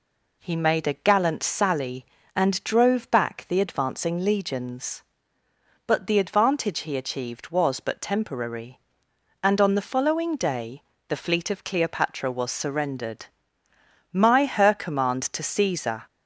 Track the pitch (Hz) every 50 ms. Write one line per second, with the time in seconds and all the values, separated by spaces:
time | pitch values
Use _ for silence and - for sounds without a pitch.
0 | _ _ _ _ _ _ _ _ _ - 170 165 160 160 160 165 - 151 143 _
1 | _ 208 202 196 180 170 160 - - - - - 208 190 175 147 135 123 127 131
2 | - _ _ _ _ _ _ - 190 196 185 - _ - 220 233 240 247 254 240
3 | - _ - 208 160 - - - - _ 175 185 196 190 - - 135 131 - -
4 | - 170 170 175 185 202 214 202 185 - 139 127 123 123 123 127 - - - -
5 | _ _ _ _ _ _ _ _ _ _ _ _ _ _ _ _ _ - 175 -
6 | 185 185 214 202 190 - - 208 220 262 294 285 - 214 160 - - 165 143 131
7 | 131 - - 147 127 120 120 - - - 165 180 175 143 127 - _ - - _
8 | - - 196 214 214 - 147 123 120 117 117 117 117 120 131 _ _ _ _ _
9 | _ _ _ _ _ _ _ _ - 196 196 202 202 202 196 202 196 - - 262
10 | 269 302 320 330 330 339 320 254 - 151 131 120 113 113 127 143 _ _ _ _
11 | _ _ 151 - - - 170 170 165 - 202 - _ - 190 175 165 165 - -
12 | 151 - - - - 131 123 123 123 123 - - - 143 139 151 147 143 135 123
13 | 123 113 113 _ - - _ _ _ _ _ _ _ _ _ _ _ _ _ _
14 | _ _ - 185 208 233 240 269 285 262 - - 202 208 202 - - 175 147 139
15 | 131 127 123 127 127 - - - 151 - - - 202 196 180 160 - 120 113 113
16 | - _ _ _ _